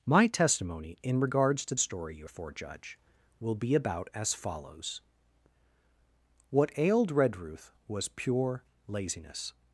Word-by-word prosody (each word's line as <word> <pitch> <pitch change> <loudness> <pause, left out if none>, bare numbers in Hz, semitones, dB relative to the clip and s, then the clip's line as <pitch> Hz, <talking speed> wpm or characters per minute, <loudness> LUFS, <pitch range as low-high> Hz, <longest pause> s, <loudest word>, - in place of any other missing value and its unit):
My 210 - +8
testimony 90 - +1
in 130 0 +1
regards 135 +1 +3
to 135 - -3
story 80 -9 -1
you 75 +1 -15
for, - - -12
Judge, - - -12 0.4
will 115 -1 -2
be 120 +6 -2
about 95 - 0
as 110 0 0
follows: - - -8 1.5
What 145 +2 +4
ailed 205 +6 +4
Redruth 95 - 0 0.2
was 100 -2 -3
pure 125 0 -2 0.2
laziness. 85 -10 -6
125 Hz, 125 wpm, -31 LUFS, 90-140 Hz, 1.5 s, My